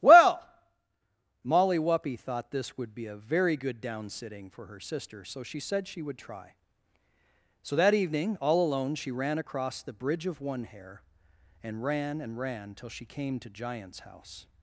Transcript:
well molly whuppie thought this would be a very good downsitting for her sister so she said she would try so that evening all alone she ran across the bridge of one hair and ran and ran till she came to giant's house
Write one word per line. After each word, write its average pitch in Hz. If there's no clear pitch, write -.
well 277
molly 175
whuppie 160
thought 120
this 135
would 113
be 113
a 104
very 156
good 127
downsitting 107
for 107
her 98
sister 107
so -
she 147
said 196
she -
would 143
try 92
so 143
that 196
evening 180
all 165
alone 139
she -
ran 139
across 131
the 120
bridge 156
of 156
one 131
hair 98
and 110
ran 147
and 113
ran 107
till 117
she -
came 135
to 113
giant's 104
house -